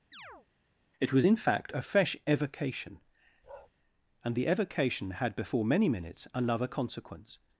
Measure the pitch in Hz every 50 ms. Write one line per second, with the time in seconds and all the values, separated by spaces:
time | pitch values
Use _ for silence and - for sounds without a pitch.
0 | _ _ - - 784 622 440 311 - _ _ _ _ _ _ _ _ _ _ _
1 | 135 - 131 135 123 190 226 - - - 107 - - - - 135 - - - 202
2 | 180 - - - _ - 147 139 147 143 - - 151 135 120 - - - - -
3 | _ _ _ _ _ _ _ _ _ - - - - _ _ _ _ _ _ _
4 | _ _ _ _ - 120 117 120 127 - 185 226 202 180 - - 143 123 - -
5 | 101 95 90 - 127 113 101 - 107 - - 120 107 110 143 196 226 175 117 92
6 | 82 80 - - - - - 127 123 120 117 110 123 131 - - 127 117 - -
7 | - - - - 104 - - _ _ _ _